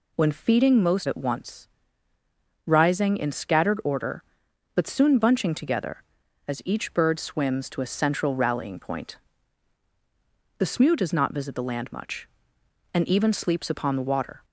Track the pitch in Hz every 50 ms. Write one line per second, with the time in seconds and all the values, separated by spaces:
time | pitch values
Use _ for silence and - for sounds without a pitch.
0 | _ _ _ - 160 151 147 - - - 226 233 254 269 262 233 185 175 180 196
1 | - 143 - - 139 123 120 120 - - - - - _ _ _ _ _ _ _
2 | _ _ _ _ _ _ _ _ _ _ _ _ _ - 156 156 160 175 180 185
3 | 208 196 202 - - 147 - - - - 160 156 170 196 214 202 - 147 139 131
4 | - 127 143 165 _ _ _ _ _ _ _ _ _ _ _ - - - - -
5 | 277 302 285 226 214 233 254 240 - 175 156 - - 139 123 110 - - - -
6 | _ _ _ _ _ _ _ _ _ - 139 - - 175 202 214 - - _ -
7 | 160 160 160 160 - - - 156 143 135 131 135 135 - - - 131 - - -
8 | 156 143 143 - - 143 135 131 123 120 120 120 90 101 92 87 - - 85 80
9 | - - - _ _ _ _ _ _ _ _ _ _ _ _ _ _ _ _ _
10 | _ _ _ _ _ _ _ _ _ _ _ _ 190 - - - 247 311 339 262
11 | 196 156 - 156 139 - - 143 135 143 127 - 123 127 120 120 117 - - -
12 | - - - - - _ _ _ _ _ _ _ _ _ _ _ _ _ - 175
13 | 170 - 180 202 208 220 208 - - 185 170 170 - - 151 - - 143 135 135
14 | 127 135 139 135 131 - - - _ _